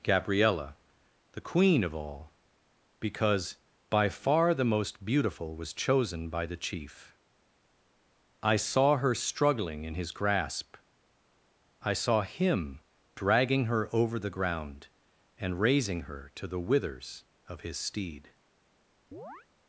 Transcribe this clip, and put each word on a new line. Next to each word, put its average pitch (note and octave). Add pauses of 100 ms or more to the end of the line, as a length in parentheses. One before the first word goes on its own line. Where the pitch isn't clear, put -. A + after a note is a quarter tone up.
Gabriella, F#2+ (560)
the -
queen F3
of D#2+
all, D2+ (680)
because G#2 (340)
by G#2
far E3
the C3+
most G#2+
beautiful G2
was D#2+
chosen F#2+
by E2+
the D#2+
chief. - (1300)
I A2
saw C3+
her B2+
struggling G#2+
in D#2+
his E2+
grasp, G2+ (1040)
I G2+
saw A2
him F#2+ (340)
dragging B2+
her A2
over A2+
the G2+
ground, D#2+ (520)
and F2+
raising G#2+
her C#2+
to -
the F2+
withers F2 (240)
of E2+
his E2+
steed. E2 (1400)